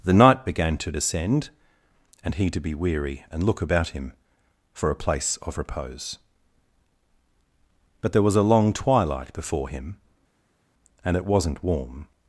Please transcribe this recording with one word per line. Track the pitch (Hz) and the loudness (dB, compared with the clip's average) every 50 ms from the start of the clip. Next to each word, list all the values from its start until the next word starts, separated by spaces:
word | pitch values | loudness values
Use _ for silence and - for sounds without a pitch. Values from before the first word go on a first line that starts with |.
| - | 2
The | 92 92 | 4 8
night | 101 120 131 131 131 - | 8 8 8 8 4 -2
began | 98 82 - 85 80 80 | -6 -2 -2 -2 -2 -2
to | 76 - 80 | -2 -4 -6
descend | 76 78 - - - 82 82 95 131 151 - - _ _ _ _ _ _ _ _ _ _ _ _ - _ - | -6 -4 -6 -4 -4 -4 -2 0 -2 -2 -2 -6 _ _ _ _ _ _ _ _ _ _ _ _ -20 _ -8
and | 80 76 | -8 -2
he | 82 98 87 | -2 -2 -2
to | - 87 | -2 -4
be | 73 82 76 | -6 -6 -6
weary, | 73 90 90 80 73 71 71 69 64 - _ | -4 -2 -2 -2 -2 -4 -4 -8 -10 -14 _
and | - 80 90 | -6 -2 0
look | 110 107 - | 0 0 -2
about | - 78 87 85 85 - | -2 0 0 0 0 -2
him | - 71 67 65 - _ _ _ _ _ _ _ _ _ _ _ _ | -6 -10 -10 -10 -14 _ _ _ _ _ _ _ _ _ _ _ _
for | - - 78 | -2 -2 -2
a | 73 | -2
place | - - - 78 67 - - - - - | -2 -2 -2 -2 -2 -4 -6 -6 -6 -8
of | 82 - | -10 -8
repose. | 82 73 - - - 69 62 65 - - - - - _ _ _ _ _ _ _ _ _ _ _ _ _ _ _ _ _ _ _ _ _ _ _ _ _ _ _ _ _ _ _ _ _ _ _ _ | -8 -8 -8 -8 -8 -8 -10 -12 -12 -14 -14 -14 -16 _ _ _ _ _ _ _ _ _ _ _ _ _ _ _ _ _ _ _ _ _ _ _ _ _ _ _ _ _ _ _ _ _ _ _ _
But | - 110 | -6 0
there | - 110 | 2 4
was | 101 104 95 | 4 4 4
a | 107 101 | 4 4
long | 107 113 113 107 107 101 | 6 6 6 6 4 2
twilight | - - 135 131 120 95 76 69 65 65 - - | 0 0 2 4 4 2 2 -2 -6 -8 -10 -12
before | 80 80 - - 73 67 67 | -12 -6 -4 -4 -4 -4 -6
him, | 73 67 65 78 98 _ _ _ _ _ _ _ _ _ _ _ _ _ _ _ _ _ _ _ _ _ - | -8 -10 -10 -12 -14 _ _ _ _ _ _ _ _ _ _ _ _ _ _ _ _ _ _ _ _ _ -4
and | 90 87 | -2 -2
it | 90 85 | 0 0
wasn't | 98 101 98 82 82 69 - | 2 2 2 2 0 -4 -2
warm. | - 87 85 71 65 62 64 71 76 _ _ _ _ | -2 -2 -2 -2 -4 -8 -12 -16 -16 _ _ _ _